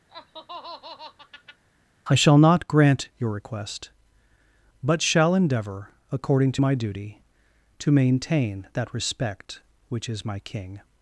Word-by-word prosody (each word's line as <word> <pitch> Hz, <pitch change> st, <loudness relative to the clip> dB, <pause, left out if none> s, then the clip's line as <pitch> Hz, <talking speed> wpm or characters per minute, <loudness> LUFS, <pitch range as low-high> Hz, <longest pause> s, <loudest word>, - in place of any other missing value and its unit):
I 140 Hz, -, +5 dB
shall 145 Hz, +2 st, +7 dB
not 160 Hz, +3 st, +6 dB
grant 145 Hz, -3 st, +4 dB
your 115 Hz, -4 st, -4 dB
request; 105 Hz, 0 st, -10 dB, 0.9 s
but 160 Hz, +5 st, 0 dB
shall 165 Hz, +2 st, +3 dB
endeavor, 110 Hz, -, -2 dB, 0.2 s
according 135 Hz, -1 st, 0 dB
to 135 Hz, +2 st, 0 dB
my 135 Hz, 0 st, +2 dB
duty, 105 Hz, -3 st, -8 dB, 0.6 s
to 150 Hz, -, -1 dB
maintain 130 Hz, -, 0 dB
that -, -, -6 dB
respect -, -, -6 dB, 0.3 s
which 120 Hz, +1 st, -8 dB
is 110 Hz, -4 st, -8 dB
my 100 Hz, -3 st, -8 dB
king." 100 Hz, -2 st, -13 dB
130 Hz, 115 wpm, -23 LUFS, 105-145 Hz, 0.9 s, shall